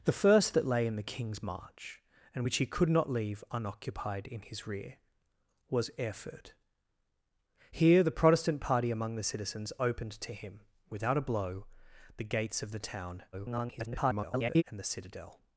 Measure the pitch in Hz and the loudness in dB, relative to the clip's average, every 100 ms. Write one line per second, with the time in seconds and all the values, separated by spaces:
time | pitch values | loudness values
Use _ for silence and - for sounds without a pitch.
0 | - - 202 214 208 160 131 120 117 107 | 0 4 8 8 8 2 4 2 2 -2
1 | 101 - 113 101 98 87 - - - - | -4 -6 -6 -4 -6 -6 -10 -16 -16 -16
2 | _ _ - 131 123 - 131 - 165 165 | _ _ -10 -4 -2 0 -2 2 4 4
3 | - 120 107 104 - 117 107 - - 104 | 2 -2 -2 -6 -6 -4 -4 -6 -8 -6
4 | 104 101 - 113 - - - 101 127 - | -6 -6 -8 -12 -10 -12 -8 -8 -8 -16
5 | _ _ _ _ _ _ _ 123 113 - | _ _ _ _ _ _ _ -2 0 -4
6 | 117 - - - - _ _ _ _ _ | -6 -4 -12 -12 -20 _ _ _ _ _
7 | _ _ _ _ _ _ - - 160 180 | _ _ _ _ _ _ -20 4 8 8
8 | 160 - 160 165 - 143 - 123 120 110 | 6 6 6 6 2 -2 0 2 2 -2
9 | 113 113 101 107 101 107 107 - 123 120 | -2 -4 -4 -4 -6 -6 -8 -2 -2 -2
10 | 110 - - 120 104 101 _ _ _ 104 | -6 -8 -10 -10 -12 -14 _ _ _ -4
11 | 110 143 123 110 95 95 - - - - | 0 0 0 -2 -2 -6 -12 -18 -20 -20
12 | - - 107 113 110 - 107 107 - 104 | -20 -12 -2 0 0 -4 -6 -6 -6 -6
13 | 90 90 - 95 104 120 120 123 110 127 | -6 -8 -10 -10 -4 -4 -4 -6 -8 0
14 | 135 104 104 - 117 160 - 104 - - | 0 0 -2 0 2 0 0 -6 -6 -8
15 | 92 90 87 - _ | -8 -12 -12 -18 _